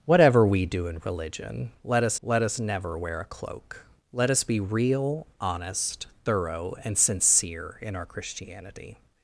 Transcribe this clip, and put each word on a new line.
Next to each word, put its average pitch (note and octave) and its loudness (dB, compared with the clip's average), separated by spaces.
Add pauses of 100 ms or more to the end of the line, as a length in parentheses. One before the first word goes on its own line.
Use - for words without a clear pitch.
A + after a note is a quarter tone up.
Whatever C#3 8
we F#2+ 4
do F2 -4
in E2 -8
religion, F#2+ -8 (120)
let A#2 2
us A2+ 0
let A#2 2
us A2 -2
never F#2+ -4
wear E2 -4
a - -8
cloak. - -12 (280)
Let B2 0
us C3 2
be A2+ 0
real, B2+ 0 (120)
honest, F2+ -4 (180)
thorough, F2 -2
and G#2 -2
sincere E2 0
in G#2 -8
our F2 -6
Christianity. - -14 (260)